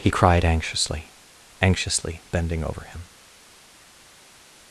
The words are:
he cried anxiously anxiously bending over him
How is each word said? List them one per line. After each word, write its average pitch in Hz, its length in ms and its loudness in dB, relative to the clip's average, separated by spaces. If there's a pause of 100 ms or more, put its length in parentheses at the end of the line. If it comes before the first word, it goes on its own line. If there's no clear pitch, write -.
he - 80 2
cried 87 380 4
anxiously - 680 -2 (500)
anxiously 87 680 -2
bending 82 320 -2
over 71 200 -6
him - 240 -18 (1600)